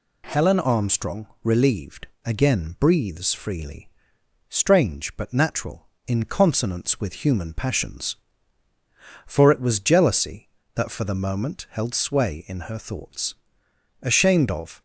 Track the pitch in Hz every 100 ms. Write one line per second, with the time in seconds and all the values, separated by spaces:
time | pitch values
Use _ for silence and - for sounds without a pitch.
0 | _ _ - 143 170 190 131 113 101 -
1 | 95 98 107 _ 113 113 135 98 69 -
2 | - _ - 104 143 110 80 - 147 180
3 | 104 80 - - - 87 73 - - _
4 | _ _ _ _ _ - - 196 107 73
5 | - - 101 127 156 - - - _ _
6 | - 120 110 - 190 - 104 90 - -
7 | 98 - 151 117 82 80 131 - 58 69
8 | - - _ _ _ _ _ _ _ _
9 | - - - - 143 147 123 104 - 170
10 | 151 - - 101 _ _ _ - 117 -
11 | 104 95 95 95 127 - - - 117 -
12 | - 143 110 78 - 92 85 113 - 92
13 | - - - - _ _ _ _ _ _
14 | 131 - 190 180 117 82 80 -